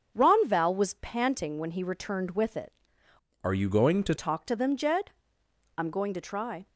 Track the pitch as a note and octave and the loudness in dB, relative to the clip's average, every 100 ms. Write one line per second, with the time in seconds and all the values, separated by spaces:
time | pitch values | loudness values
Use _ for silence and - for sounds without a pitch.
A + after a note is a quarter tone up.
0 | _ G3+ C#4+ G#4+ D#4 F#3 E3 F#3+ G3 - | _ 4 6 6 4 2 2 2 -2 -2
1 | - A#3 B3+ C4 D#3 D3+ E3 F3 F3+ F3+ | -8 -2 0 0 -4 -4 -4 -4 -4 -6
2 | - G3 F#3 F3 A3 - - _ _ _ | -4 -4 -2 -2 -2 -2 -10 _ _ _
3 | _ _ _ _ F#2 F#2+ G2 G#2 C3 F#3+ | _ _ _ _ -2 0 2 4 4 4
4 | G3 D#3+ E3 D#3+ - A3+ C4 C4+ D4 F4 | 0 -2 -2 -4 -4 -2 -2 0 0 -2
5 | G4+ _ _ _ _ _ _ - E3 F3 | -4 _ _ _ _ _ _ -8 -6 -4
6 | G3+ F3+ - G3+ A#3+ F#3 G3 | -4 -6 -8 -8 -6 -10 -14